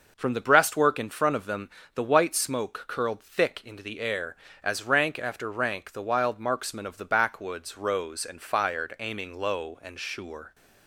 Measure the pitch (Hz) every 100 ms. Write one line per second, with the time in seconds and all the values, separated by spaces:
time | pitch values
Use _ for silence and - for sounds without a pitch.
0 | _ _ 131 117 123 147 160 151 147 143
1 | 110 - 151 135 98 101 101 - - -
2 | 117 147 170 - - 127 104 - - -
3 | 117 107 - - 160 - 117 104 104 110
4 | 113 101 85 - - - - 104 107 139
5 | 156 - 123 - 113 104 120 98 - -
6 | 104 123 123 107 117 127 - 110 101 -
7 | 98 113 113 - 95 87 - 95 101 98
8 | 85 80 - 90 - 110 98 85 80 -
9 | 110 107 90 87 101 92 80 - 90 87
10 | - - 90 78 78 _ _ _